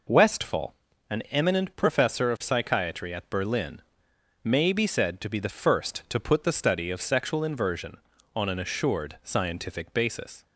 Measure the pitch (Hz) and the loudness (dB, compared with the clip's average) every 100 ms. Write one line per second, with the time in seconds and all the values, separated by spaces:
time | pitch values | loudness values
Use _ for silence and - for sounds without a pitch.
0 | - 117 214 - - 82 71 _ _ _ | 4 6 6 4 -4 -4 -4 _ _ _
1 | _ 110 - 143 170 190 190 - - - | _ -6 -2 0 2 2 -2 0 0 4
2 | 123 - 123 117 - 123 - 110 87 - | 2 2 0 0 0 -2 2 0 0 -4
3 | 87 87 _ 98 98 117 78 - _ _ | -8 -8 _ -2 0 -2 -2 -10 _ _
4 | _ _ _ _ 113 135 175 196 214 - | _ _ _ _ 0 2 4 2 0 2
5 | 92 90 101 107 98 - 170 95 - - | 0 -2 -4 -4 -4 0 2 2 0 -10
6 | - 117 - 156 - - - 87 85 90 | -6 -6 2 2 2 0 0 0 -2 -6
7 | - 127 - 156 156 139 98 85 82 - | 0 -2 0 -4 -4 -2 -2 -2 -8 -16
8 | _ _ _ 113 101 90 87 - 147 92 | _ _ _ -4 -2 -2 -4 -2 0 0
9 | 76 - - 110 90 85 - - 82 - | -4 -12 -2 0 0 -4 -6 -8 -4 0
10 | 117 - - - _ | 0 -4 -12 -18 _